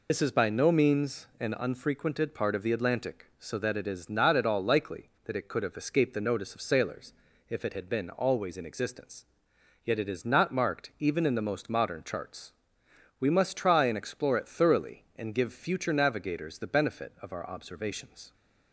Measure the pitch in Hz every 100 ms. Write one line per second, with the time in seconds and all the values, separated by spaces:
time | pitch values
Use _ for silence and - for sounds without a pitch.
0 | - 156 143 127 110 107 156 165 147 143
1 | 143 - - _ 117 107 123 127 147 135
2 | 160 147 151 - 104 104 113 113 123 120
3 | 87 - - _ - 110 110 104 98 92
4 | 87 107 139 147 113 104 95 151 - -
5 | - _ - 101 - - 95 - - 143
6 | 120 - 107 117 98 - - 135 98 -
7 | - _ _ _ _ 117 110 98 92 113
8 | 87 - 131 123 95 90 82 - 123 -
9 | - - _ _ _ _ _ _ - 110
10 | 98 92 117 143 190 131 117 85 - _
11 | 147 151 160 117 107 95 - 113 110 82
12 | - 92 - - - _ _ _ _ _
13 | _ _ 131 175 180 - 185 165 127 107
14 | - - 143 120 - - 165 120 65 -
15 | _ - 110 110 120 - - 180 - 147
16 | 143 110 92 82 80 - 101 147 147 -
17 | - - 95 87 - 90 - 85 107 -
18 | - - - _ _ _ _